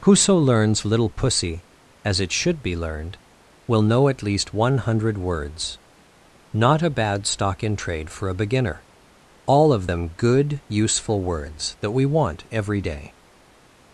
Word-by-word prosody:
Whoso 195 0 +7
learns 110 - +3
'Little 115 +1 +1
Pussy' 90 -9 -1 0.4
as 105 -3 +1
it 95 -3 -3
should 155 - 0
be 90 - -3
learned 80 +1 -8 0.5
will 110 -3 +3
know 120 +6 +4
at 135 -5 -2
least 100 -2 -1
one 120 +6 +1
hundred 110 -1 -1
words 80 -3 -5 0.7
not 125 +9 +4
a 170 - +2
bad 105 -7 -2
stock 100 +1 -1
in 105 -2 -1
trade 80 -5 -6
for 100 +2 -7
a 95 - -3
beginner 110 +5 -2 0.6
all 145 +4 +6
of 95 -9 0
them 85 -2 -3
good 135 - +1
useful 105 -1 +1
words 80 -3 -5
that 105 - -3
we 130 +3 +2
want 150 +1 0
every 105 -3 -2
day. 80 -7 -9
105 Hz, 155 wpm, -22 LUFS, 90-125 Hz, 0.7 s, Whoso